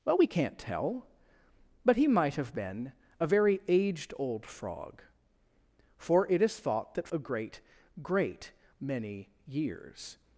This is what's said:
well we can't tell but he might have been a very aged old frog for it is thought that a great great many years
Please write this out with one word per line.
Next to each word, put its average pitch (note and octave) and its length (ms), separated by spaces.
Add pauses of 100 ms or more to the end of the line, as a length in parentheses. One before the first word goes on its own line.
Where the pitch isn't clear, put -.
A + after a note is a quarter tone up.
well E4+ 140
we F4 80
can't D#3 320
tell D3+ 480 (760)
but A#3+ 140
he D4+ 100
might E3 280
have B2+ 180
been A2 400 (260)
a E3 60
very G3+ 420
aged F#3 500
old A#2+ 280
frog - 560 (960)
for F3+ 340
it F3 100
is A3 160
thought A2 360
that E3 160
a F3 60
great A#2+ 440 (420)
great F3 500 (260)
many A2 520 (160)
years C3 720 (180)